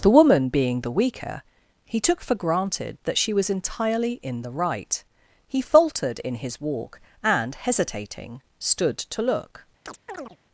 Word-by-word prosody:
The 210 +9 +9
woman 150 - +7
being 125 -2 0
the 120 0 -6
weaker, 250 +3 -2 0.4
he 225 - -3
took 345 +9 +2
for - - 0
granted 185 -2 -2
that - - 0
she 220 - +2
was 200 0 +1
entirely 225 +5 -2
in 125 -3 -6
the 125 0 -10
right. 175 +6 -2 0.4
He 265 -1 -1
faltered 305 - +4
in 125 - -6
his 120 +1 -8
walk, 150 -1 -6 0.2
and, 115 +3 +2
hesitating, 125 - -3 0.2
stood - - +2
to - - -5
look. - - -3
180 Hz, 150 wpm, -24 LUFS, -, 0.4 s, The